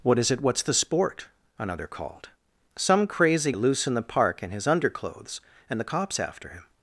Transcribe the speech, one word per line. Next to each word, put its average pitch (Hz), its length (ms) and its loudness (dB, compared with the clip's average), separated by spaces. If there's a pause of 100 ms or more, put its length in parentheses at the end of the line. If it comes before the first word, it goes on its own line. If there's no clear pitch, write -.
"What 123 160 6
is 120 120 2
it, 123 100 0
what's 131 220 0
the 139 100 0
sport?" - 540 0 (320)
another 87 280 -6
called. - 420 -12 (480)
"Some 202 300 4
crazy 160 460 2
loose 123 340 2
in 131 60 0
the 120 80 0
park 110 420 0
in 90 80 -8
his 101 160 -4
underclothes - 760 -2 (280)
and 117 100 -4
the 113 60 -4
cops - 340 -4
after 78 300 -8
him." 85 140 -18 (200)